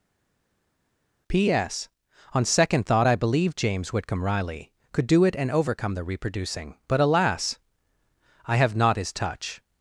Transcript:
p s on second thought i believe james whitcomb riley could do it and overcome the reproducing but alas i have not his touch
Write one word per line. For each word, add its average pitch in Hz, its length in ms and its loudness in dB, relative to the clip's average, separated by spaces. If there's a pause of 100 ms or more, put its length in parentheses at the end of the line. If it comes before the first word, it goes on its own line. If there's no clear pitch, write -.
(1300)
p 202 220 2
s 107 400 -2 (440)
on 127 100 2
second 160 420 2
thought 117 220 4
i 127 80 4
believe 143 400 0
james 95 380 -2
whitcomb 98 320 -2
riley 92 480 -4 (200)
could 135 140 0
do 165 180 6
it 185 120 2
and 127 160 -4
overcome 127 420 -2
the 90 80 -4
reproducing 90 720 -6 (140)
but 135 120 0
alas 147 600 0 (840)
i 117 100 0
have 120 180 2
not 113 220 2
his 95 160 -6
touch - 500 -8 (180)